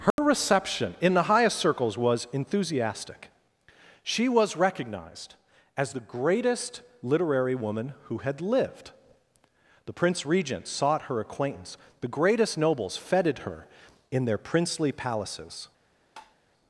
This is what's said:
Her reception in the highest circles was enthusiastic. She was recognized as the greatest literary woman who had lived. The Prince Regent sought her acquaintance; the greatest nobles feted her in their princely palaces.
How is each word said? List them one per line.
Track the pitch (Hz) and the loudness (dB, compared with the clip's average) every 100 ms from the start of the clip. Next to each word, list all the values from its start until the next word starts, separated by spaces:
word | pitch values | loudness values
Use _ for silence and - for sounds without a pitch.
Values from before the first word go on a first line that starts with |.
Her | 185 - | 2 2
reception | 294 254 - 196 - - 104 - | 2 2 4 2 2 -4 -4 2
in | 175 | 4
the | 180 165 | 4 4
highest | 214 226 - | 4 4 2
circles | 175 - 120 | 0 2 -2
was | 110 120 120 - | 2 2 2 -2
enthusiastic. | 135 135 202 165 143 113 - - - - _ _ _ _ _ - - | -6 -2 -2 0 0 -2 -4 -12 -16 -20 _ _ _ _ _ -20 -12
She | - - 247 | -6 0 4
was | 233 214 151 | 4 2 4
recognized | 185 185 123 101 82 - - - _ _ _ - | 2 2 -8 -8 -10 -16 -18 -20 _ _ _ -4
as | 139 | -4
the | 127 | -4
greatest | 110 120 147 208 240 240 - - - _ | -8 -2 2 2 2 -2 -6 -12 -20 _
literary | 123 156 175 135 127 | 0 2 2 2 2
woman | 127 107 110 127 135 | 0 -2 -4 -6 -10
who | - 110 | -8 -4
had | 131 143 | -4 -4
lived. | 180 254 120 - - - _ _ _ _ _ _ _ _ | 0 0 0 -6 -20 -20 _ _ _ _ _ _ _ _
The | - | -14
Prince | - 175 180 | 0 0 0
Regent | 139 185 147 95 - | 0 0 0 -6 -6
sought | - 143 151 | -2 0 0
her | - 120 | -2 -4
acquaintance; | 104 - 139 90 90 - - _ | -4 -4 -4 -4 -16 -18 -20 _
the | 127 | -8
greatest | 135 175 226 214 160 | 2 2 4 2 2
nobles | 156 135 92 - | 2 2 -2 -6
feted | - 180 170 123 | 0 2 2 -2
her | - 80 - - - _ _ | -6 -10 -16 -20 -20 _ _
in | 131 | -2
their | 120 104 | 0 -2
princely | - 165 170 - 151 | 0 0 0 0 -2
palaces. | - 127 113 92 - 80 - - _ _ _ _ - - _ _ _ | 0 -4 -4 -6 -10 -14 -16 -18 _ _ _ _ -20 -20 _ _ _